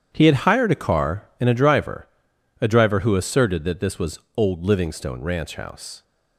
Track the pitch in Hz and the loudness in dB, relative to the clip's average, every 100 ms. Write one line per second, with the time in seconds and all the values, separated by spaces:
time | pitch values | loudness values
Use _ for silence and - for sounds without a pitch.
0 | _ - 156 135 - 233 233 - - 80 | _ 4 4 4 2 0 0 -2 0 0
1 | 71 98 - _ 123 120 143 131 - - | 0 -4 -10 _ -2 2 2 2 -2 -12
2 | - _ _ _ _ _ 117 117 110 101 | -16 _ _ _ _ _ 2 4 4 2
3 | 110 95 - 139 117 87 80 82 98 - | 2 0 0 0 2 0 -4 -4 -4 -4
4 | 85 - _ - 101 85 90 98 85 - | -8 -8 _ 0 0 0 0 0 0 -6
5 | 71 62 78 87 76 - 50 - - - | -10 -8 -6 -6 -6 -10 -14 -14 -18 -20
6 | _ _ _ | _ _ _